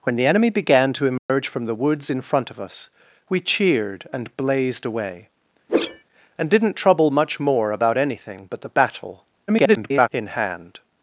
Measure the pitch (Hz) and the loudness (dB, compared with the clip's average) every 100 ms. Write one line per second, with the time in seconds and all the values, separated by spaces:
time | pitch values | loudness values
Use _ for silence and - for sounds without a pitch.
0 | - 120 127 196 233 208 151 131 135 127 | -2 0 2 2 2 0 4 4 4 0
1 | 139 127 - 135 131 131 117 110 143 151 | -2 -2 -2 -4 -2 -8 -6 -2 -2 -2
2 | 139 131 123 143 117 - 95 - - _ | -4 -6 0 -2 -2 -12 -14 -14 -20 _
3 | _ _ _ 185 180 - 196 131 104 95 | _ _ _ -4 -2 0 2 2 0 -8
4 | - 131 113 - 135 135 127 120 123 113 | -10 -8 -8 -4 -2 0 -2 -4 -6 -4
5 | 101 90 107 _ _ _ _ - - - | -6 -10 -20 _ _ _ _ -2 -2 -12
6 | _ _ _ - 156 214 214 - 196 170 | _ _ _ -8 2 2 2 2 4 6
7 | 156 139 151 - 143 127 107 104 113 117 | 6 2 -2 -2 0 0 0 0 2 2
8 | 143 110 - 98 95 120 - - 127 - | -2 -4 -12 -16 -12 -12 -2 2 2 0
9 | 95 95 _ _ - 220 - 202 104 139 | -16 -18 _ _ -2 2 4 2 2 2
10 | 117 127 101 123 104 87 85 - _ _ | 2 0 -6 -6 -6 -6 -14 -20 _ _